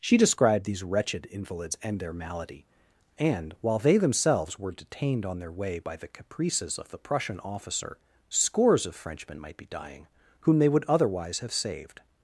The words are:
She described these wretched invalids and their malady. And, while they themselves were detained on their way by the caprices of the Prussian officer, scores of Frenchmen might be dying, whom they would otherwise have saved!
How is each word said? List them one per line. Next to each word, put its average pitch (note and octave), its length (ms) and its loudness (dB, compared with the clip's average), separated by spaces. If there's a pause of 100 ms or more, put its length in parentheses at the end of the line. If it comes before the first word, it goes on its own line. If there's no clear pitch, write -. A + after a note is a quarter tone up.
She - 140 6
described A2 480 6
these G2 180 -4
wretched F#2+ 460 -2
invalids F2+ 540 -8
and G#2 160 -4
their E2+ 140 -6
malady. E2+ 520 -10 (540)
And, G2 420 -2
while A2 160 0
they C#3+ 200 6
themselves C3+ 600 2
were F#2+ 140 -6
detained A#2+ 560 -4
on F2+ 100 -6
their E2+ 140 -10
way F#2 260 -6
by E2 180 -8
the E2 120 -14
caprices - 720 -6
of - 100 -14
the - 80 -14
Prussian C3 440 -4
officer, - 580 -8 (280)
scores - 600 4
of E2 80 -10
Frenchmen D#2 440 -12
might D2+ 200 -14
be - 80 -16
dying, D2 420 -12 (340)
whom D#3+ 180 6
they D3 100 6
would D3 160 4
otherwise F#2+ 540 2
have A#2 120 -8
saved! D#2+ 480 -8 (240)